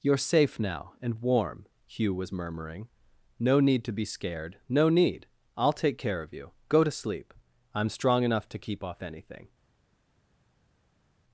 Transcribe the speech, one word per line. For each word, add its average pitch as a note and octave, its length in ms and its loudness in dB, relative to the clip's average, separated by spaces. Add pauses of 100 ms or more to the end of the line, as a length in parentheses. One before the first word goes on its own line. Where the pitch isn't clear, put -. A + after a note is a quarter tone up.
"You're C#3 140 4
safe D3+ 420 2
now, F2+ 400 -4
and A#2 220 -4
warm," G#2 460 0 (180)
Hugh G2+ 300 -2
was F2+ 160 -6
murmuring. E2+ 560 -8 (500)
"No B2+ 220 4
need C3+ 260 4
to A#2 60 -4
be G#2 120 -4
scared, F2 540 -8 (100)
no D3+ 220 2
need. E3 380 2 (280)
I'll C3 180 2
take C#3+ 260 -2
care F#2 240 -4
of D#2 100 -14
you. C#2+ 200 -14 (160)
Go D#3 140 6
to D#3 80 2
sleep. - 440 -8 (400)
I'm G#2+ 140 0
strong B2 340 2
enough A2+ 260 0
to G#2+ 100 -10
keep G2+ 240 -8
off F2+ 200 -10
anything. D#2+ 460 -14 (1800)